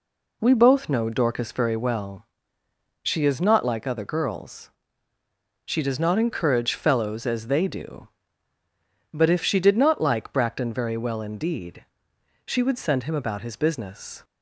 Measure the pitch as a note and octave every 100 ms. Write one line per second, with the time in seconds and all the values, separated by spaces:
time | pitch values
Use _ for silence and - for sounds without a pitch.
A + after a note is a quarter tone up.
0 | _ _ _ _ A3+ B3 A#3+ C4+ - C3
1 | A2+ A2+ A#2 - A#2 - A#2 A2+ B2 A2+
2 | G2 G2 _ _ _ _ _ _ _ _
3 | - E3 D3 B2+ F#3+ A3 B2 A2+ C3 A2+
4 | G#2 D#3+ C3+ F2+ - - - _ _ _
5 | _ _ _ _ _ _ - - C#3 C3
6 | E3 G3 A#3 - D#3 B2 A#2+ - D#3+ C3
7 | G#2+ A2 B2 A#2 A2+ C#3+ F#3+ F2 - -
8 | - _ _ _ _ _ _ _ _ _
9 | _ D3 D#3+ F3 - G3 F#3 G3+ C#4+ D#4
10 | D#3 A2+ - C#3 A#2 - A#2+ A2+ A#2 A2+
11 | A#2 A2+ G#2+ G#2+ E3+ C#3 F2 - _ _
12 | _ _ _ _ - - B3 B3+ - C3+
13 | A#2 D#3+ A#2+ G#2 A#2 - D#3 C#3+ G2 G2+
14 | - - _ _